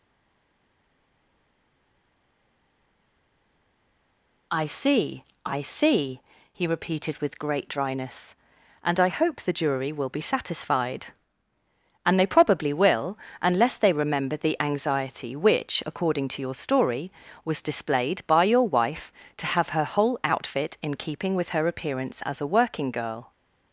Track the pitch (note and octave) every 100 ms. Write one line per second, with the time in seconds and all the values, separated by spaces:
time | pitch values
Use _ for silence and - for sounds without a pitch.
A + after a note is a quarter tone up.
0 | _ _ _ _ _ _ _ _ _ _
1 | _ _ _ _ _ _ _ _ _ _
2 | _ _ _ _ _ _ _ _ _ _
3 | _ _ _ _ _ _ _ _ _ _
4 | _ _ _ _ _ E3 D3+ - C4+ C#4
5 | C#3+ C3 _ _ - C#3 C#3+ - D#4 A3+
6 | C#3 B2+ _ _ _ _ E3 E3 - D#3+
7 | - C#3+ C#3 - D3 D3 - C#3+ C3+ C3+
8 | C3 - - - _ _ _ _ - F3
9 | F#3 - B3 - - F3 D#3 C3+ C3+ D3+
10 | C3 D3+ - - - E3+ - C#3 B2 C3
11 | - _ _ _ _ _ _ _ _ _
12 | F3 F#3 F#3+ E4 E4 F3 D3 D3 F#3+ A#2
13 | C#3 G#3+ - - F3+ F3+ B3 - G3+ D3
14 | D3 C#3+ C3+ D3+ D#3+ - D3 C#3+ D3+ C#3
15 | C3+ - A#2 C#3 G3+ D#3+ - - - -
16 | E3+ C#3 C#3 - C3 C3 - C4+ D#3 A#2+
17 | F3+ - - - - D3+ D#3 - - C3
18 | B2+ F#3 - D#3 F#3+ A#3+ A#3 B2+ A#2 D#3+
19 | - - - - D#3+ F3 E3 D#3 D3 -
20 | A3+ B3+ D3 C3+ - C#3 D#3 - D#3 C#3+
21 | - D3 F#3+ F#3+ F3 E3 D#3+ - D#3 C3
22 | C3 - - C#3+ D3 G3+ A#3+ - C3+ A#2+
23 | A#2 A2+ B2+ _ _ _ _